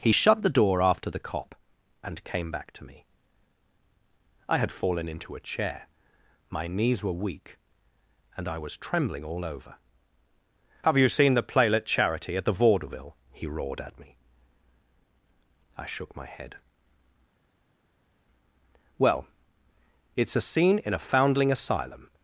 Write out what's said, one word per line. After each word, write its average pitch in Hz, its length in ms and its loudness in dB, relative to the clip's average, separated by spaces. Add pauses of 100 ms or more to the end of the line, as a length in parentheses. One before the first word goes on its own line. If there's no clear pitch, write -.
He 117 100 4
shut 220 320 4
the 175 140 0
door 98 260 4
after 92 280 2
the - 100 -6
cop, - 360 -8 (480)
and 92 200 -10
came 85 280 -4
back 82 220 -10
to - 100 -16
me. - 200 -20 (1400)
I 156 100 0
had 117 120 0
fallen 87 380 -2
into 80 260 -10
a 71 60 -12
chair. - 480 -6 (640)
My 82 180 -4
knees 104 340 0
were 92 220 -4
weak, - 340 -10 (800)
and 87 120 -6
I 82 100 -6
was 76 180 -10
trembling 95 480 -4
all 85 200 -6
over. 78 320 -10 (1080)
"Have 156 120 2
you 135 120 6
seen 139 260 4
the 123 80 2
playlet 107 420 2
Charity 87 520 -2
at 92 80 -2
the 98 120 2
Vaudeville?" 85 600 0 (160)
he - 160 -10
roared 69 320 -6
at - 200 -14
me. - 180 -20 (1600)
I - 80 -10
shook - 280 -10
my 69 120 -12
head. - 320 -16 (2500)
"Well, 90 300 2 (880)
it's 120 220 0
a 110 40 4
scene 180 380 4
in 104 140 -2
a - 120 -6
foundling 135 460 4
asylum. 67 580 -4 (140)